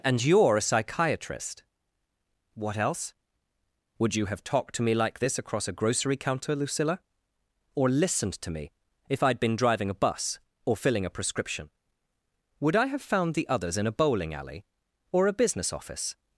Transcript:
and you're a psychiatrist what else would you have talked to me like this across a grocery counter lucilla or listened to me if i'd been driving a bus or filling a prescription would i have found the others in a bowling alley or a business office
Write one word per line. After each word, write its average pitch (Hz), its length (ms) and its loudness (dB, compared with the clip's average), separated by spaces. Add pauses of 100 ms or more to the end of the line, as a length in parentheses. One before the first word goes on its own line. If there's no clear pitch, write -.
and 127 200 2
you're 156 340 6
a 107 40 4
psychiatrist - 1000 -2 (920)
what 107 200 -4
else 113 380 -2 (880)
would 113 160 2
you 107 100 2
have 98 180 -4
talked - 320 -2
to - 60 -4
me 113 140 2
like 113 240 -2
this 135 180 0
across 110 300 -4
a 92 100 -8
grocery 123 400 0
counter 135 380 -2
lucilla 147 460 -2 (760)
or 135 120 4
listened 131 540 2
to - 80 -8
me 78 220 -8 (380)
if 135 120 0
i'd 127 180 2
been 113 160 2
driving 110 360 2
a 95 100 -4
bus - 380 0 (260)
or 120 100 2
filling 107 320 2
a 87 60 -4
prescription - 600 -6 (920)
would 160 160 2
i 240 100 4
have 269 160 -6
found 175 320 0
the - 140 -2
others 98 280 -2
in 104 100 0
a 110 60 -2
bowling 107 400 0
alley 69 320 -12 (460)
or 185 160 2
a 202 120 0
business 208 340 0
office - 420 -10 (220)